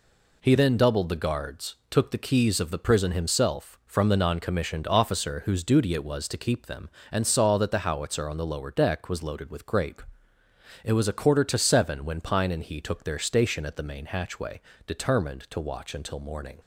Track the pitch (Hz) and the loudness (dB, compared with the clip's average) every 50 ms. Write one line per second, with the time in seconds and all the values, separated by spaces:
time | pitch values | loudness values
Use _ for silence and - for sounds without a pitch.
0 | _ _ _ _ _ _ _ _ - 131 131 131 139 135 123 104 123 123 113 104 | _ _ _ _ _ _ _ _ 4 4 6 6 6 4 6 6 4 6 6 2
1 | 90 82 87 80 - 80 76 73 71 69 71 - - - - _ _ _ - 143 | 0 0 -2 -2 -2 -2 -2 -2 -4 -8 -10 -12 -14 -14 -14 _ _ _ 0 0
2 | 127 - - - - - 139 127 120 113 92 - 92 80 87 87 - - 117 104 | 2 2 -4 -6 -2 0 2 4 4 4 2 0 -2 -4 -4 -4 2 4 4 4
3 | 92 90 82 90 82 82 - - 127 98 71 67 - - - _ _ _ - 101 | 4 0 0 -2 -2 0 2 2 2 0 0 -4 -10 -18 -20 _ _ _ 0 2
4 | 101 107 98 98 90 85 85 82 - - 90 85 82 - - 80 76 - 95 107 | 4 4 4 4 4 2 2 0 -2 -2 -2 -2 -2 -4 -6 -6 -2 2 4 4
5 | 117 - 95 - - 73 71 - - 107 98 90 87 - 127 156 131 90 85 78 | 4 2 -2 -4 -4 -6 -8 -6 -2 -2 -2 -2 2 4 4 4 4 2 -2 -2
6 | 71 73 73 71 71 - - - - 120 120 - - - - - - - _ - | -4 -6 -8 -8 -6 -8 -8 -4 -2 -2 -4 -4 -4 -12 -12 -12 -12 -16 _ -20
7 | - - - 107 113 - - 131 110 107 104 101 107 101 - 101 - 92 78 71 | -16 -6 -4 -2 0 2 2 4 6 4 6 4 2 2 0 -2 0 -2 -2 -2
8 | 73 - - - 73 73 76 80 82 80 76 71 67 71 - - 151 107 76 - | -4 -6 -6 -6 -4 -4 -4 -4 -4 -4 -4 -6 -8 -4 0 2 2 2 2 -2
9 | - - 90 85 82 76 71 - - - - 71 - - - 101 82 - - - | -4 -6 -6 -4 -4 -6 -6 -8 -10 -12 -12 -14 -8 -2 0 0 0 -2 -8 -14
10 | - - - _ _ _ _ _ _ _ _ _ _ - - - - 110 113 113 | -18 -18 -20 _ _ _ _ _ _ _ _ _ _ -20 -20 -10 -2 0 2 2
11 | 107 101 - - - 151 143 143 135 - - 113 - - - 123 98 - 73 69 | 2 0 -2 2 4 4 4 4 2 0 0 0 2 4 4 4 4 2 -4 -6
12 | 69 80 80 82 - - 101 95 92 92 85 85 - - 85 76 - - 104 - | -6 -6 -6 -6 -4 0 0 2 2 0 -2 -4 -6 -8 -10 -10 -6 -6 -6 -6
13 | - - 73 71 - - - 117 120 - - - 76 73 - - 76 73 71 71 | -4 -6 -6 -4 -4 0 2 2 2 2 0 -4 -6 -6 -6 -8 -8 -8 -8 -10
14 | 78 - - 92 87 - - - - - - - _ - - _ - - - - | -10 -6 -6 -6 -6 -6 -8 -10 -10 -10 -10 -14 _ -20 -20 _ -10 -10 -10 -4
15 | - - 131 117 82 71 67 65 - _ - 87 78 73 67 67 - - - 73 | 0 0 2 2 0 -2 -8 -12 -14 _ -8 -6 -6 -6 -8 -8 -10 -10 -10 -10
16 | 71 - 76 73 71 71 76 73 69 65 65 - _ | -10 -8 -10 -10 -8 -8 -8 -8 -10 -12 -16 -18 _